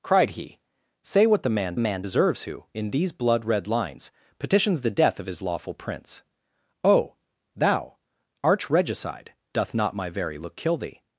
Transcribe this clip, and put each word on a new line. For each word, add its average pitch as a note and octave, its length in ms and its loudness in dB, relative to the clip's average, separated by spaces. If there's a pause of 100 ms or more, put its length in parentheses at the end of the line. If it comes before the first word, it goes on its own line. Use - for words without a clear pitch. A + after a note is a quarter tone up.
cried F3 280 4
he, - 260 -12 (460)
"say G#3 240 4
what G#3+ 160 4
the C3 60 2
man G2 280 0
man G#2 240 0
deserves A#2+ 440 0
who, C#2+ 300 -10
in G#2+ 180 -4
these E3 200 0
blood A#2 340 0
red G#2 220 0
lines, G#2 420 -4 (300)
petitions F#3 420 2
the A#2+ 100 0
death B2 280 2
of F#2 80 -8
his F2+ 140 -8
lawful F2 320 -6
prince! - 500 -10 (600)
Oh! F3+ 320 4 (400)
thou A2 420 -2 (460)
arch F3+ 260 2
regicide! A2 640 -2 (200)
Doth - 200 -2
not G#2+ 220 0
my F#2+ 140 -4
very E2+ 280 -4
look E2 180 -10
kill E3 220 -2
thee?" E2 240 -10 (180)